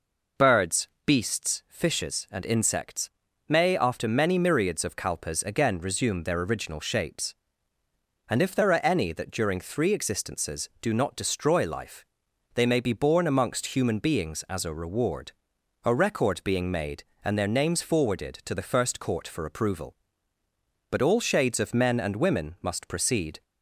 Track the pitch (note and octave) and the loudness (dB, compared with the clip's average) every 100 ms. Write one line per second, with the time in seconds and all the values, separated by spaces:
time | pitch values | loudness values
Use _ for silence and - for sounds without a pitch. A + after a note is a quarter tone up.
0 | _ _ _ _ C3+ A2+ F2+ - - _ | _ _ _ _ 6 6 4 -2 -4 _
1 | - C#3 G2+ - - - _ - E3 - | 2 2 2 -4 -4 -6 _ -2 -2 0
2 | D2 - - G2+ - A2+ A2 F2 - - | -4 -6 -8 -8 0 0 2 -2 -4 -10
3 | - _ _ _ _ D#3 F3+ F#3 - - | -10 _ _ _ _ 2 2 2 0 0
4 | A2+ A#2+ D#3+ F#3 F3 D3+ F#2 E2 F2+ - | -2 2 2 2 2 2 0 -2 -6 -4
5 | F#2+ E2+ E2+ D#2+ - G2+ C#3 F#2 F#2 F#2+ | -4 -4 -4 -4 -2 0 0 0 -4 0
6 | B2 F2+ D#2+ F2 F2+ A2 - D#2 - A2+ | 0 0 -2 -2 0 -2 -4 -8 -4 -4
7 | D#2 - - - _ _ _ _ _ _ | -4 -6 -10 -10 _ _ _ _ _ _
8 | _ _ - A2+ F#3 - G3+ E3 D#3 F3+ | _ _ -2 0 2 2 2 4 2 2
9 | F2+ E2 - - G#2 F#2 - - E3+ G3+ | 0 -4 -8 -2 0 -2 -4 -2 0 0
10 | - G2+ - - - D2 - _ A#2 A2+ | -2 -4 -6 -8 -8 -6 -10 _ -2 0
11 | C3+ - G2 - C#3+ E3+ F#2+ C#2 B1+ - | -2 -4 -6 -2 2 2 0 -4 -10 -18
12 | _ _ _ _ _ - A#2+ B2 B2 A2 | _ _ _ _ _ 0 2 2 0 0
13 | D3 E3+ E3+ C3+ A#2+ - - C3+ B2 G#2+ | 2 4 4 2 0 -4 -4 0 0 0
14 | D#3+ C3+ D#2+ D#2+ - F#2 E2+ D#2 E2+ G#2 | 0 0 -2 -8 -8 -6 -4 -6 -4 -2
15 | A2+ C#2 B1+ _ _ _ _ _ A#2 B2 | -2 -2 -10 _ _ _ _ _ 0 4
16 | G3+ - A#2 F2 G2+ F#2 F2+ F2 D2+ C#2+ | 2 2 0 2 0 0 0 -2 -4 -8
17 | - _ - G#2 G2+ A#2+ D#3 E3+ - D#3+ | -16 _ -2 0 2 2 2 -2 0 2
18 | B2 F#2 C#2 C2+ - G2 - B2+ B2 - | 2 0 -6 -12 -6 -6 0 0 0 -4
19 | - F2 - - D#2 - A2 F2+ B1+ _ | -4 -4 -6 -8 -8 -2 -2 -2 -8 _
20 | _ _ _ _ _ _ _ _ _ G2+ | _ _ _ _ _ _ _ _ _ 0
21 | C3+ A3+ - F3 C3 - G#2+ A#2+ B2 A#2+ | 2 2 2 2 2 0 0 2 2 2
22 | G2 G2+ F#3 A#2 D2+ F2+ F2+ - - F2 | -2 0 0 0 -4 -6 -6 -6 -8 -4
23 | - A#2+ D#2 - _ _ | 0 0 -2 -10 _ _